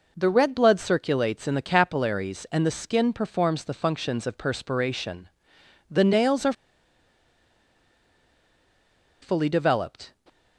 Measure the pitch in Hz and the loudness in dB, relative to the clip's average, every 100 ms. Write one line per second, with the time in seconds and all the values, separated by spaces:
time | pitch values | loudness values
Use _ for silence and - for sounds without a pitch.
0 | _ - 185 208 277 254 233 196 - 175 | _ -2 2 4 2 4 4 4 2 0
1 | - 135 113 110 - 139 - 180 180 147 | 0 0 0 -2 -2 -4 2 2 2 0
2 | 120 101 95 95 - 156 160 - - 226 | -2 -2 -4 -8 -4 0 0 -2 -2 0
3 | 240 - 214 - 170 160 - 143 165 156 | 0 -2 -4 0 0 -2 -6 -4 -4 -2
4 | - 120 123 - 143 123 - 127 127 127 | -4 -4 -4 -6 -6 -6 -4 -2 -2 -4
5 | - 90 92 _ _ _ _ _ _ 156 | -8 -12 -16 _ _ _ _ _ _ 2
6 | 196 208 247 277 277 - _ _ _ _ | 4 4 2 0 -2 -4 _ _ _ _
7 | _ _ _ _ _ _ _ _ _ _ | _ _ _ _ _ _ _ _ _ _
8 | _ _ _ _ _ _ _ _ _ _ | _ _ _ _ _ _ _ _ _ _
9 | _ _ - 175 151 165 151 120 85 - | _ _ -4 -2 0 0 2 0 -4 -12
10 | - _ _ _ _ | -20 _ _ _ _